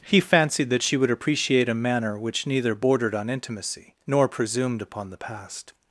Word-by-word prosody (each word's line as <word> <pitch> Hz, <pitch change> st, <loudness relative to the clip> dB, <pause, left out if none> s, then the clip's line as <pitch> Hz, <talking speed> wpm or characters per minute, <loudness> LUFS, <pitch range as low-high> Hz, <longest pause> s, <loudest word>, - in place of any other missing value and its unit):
He 200 Hz, -, +5 dB
fancied 155 Hz, -6 st, +3 dB
that 125 Hz, -, +2 dB
she 145 Hz, -, +2 dB
would 130 Hz, -2 st, +2 dB
appreciate 130 Hz, -1 st, +1 dB
a 115 Hz, -, 0 dB
manner 115 Hz, -3 st, -2 dB
which 115 Hz, +5 st, -4 dB
neither 130 Hz, -4 st, 0 dB
bordered 120 Hz, 0 st, +1 dB
on 105 Hz, +2 st, -4 dB
intimacy 120 Hz, -6 st, -7 dB
nor 140 Hz, -1 st, +3 dB
presumed 120 Hz, 0 st, -3 dB
upon 105 Hz, -1 st, -11 dB
the 90 Hz, -, -16 dB
past. -, -, -12 dB
125 Hz, 185 wpm, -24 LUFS, 110-135 Hz, -, He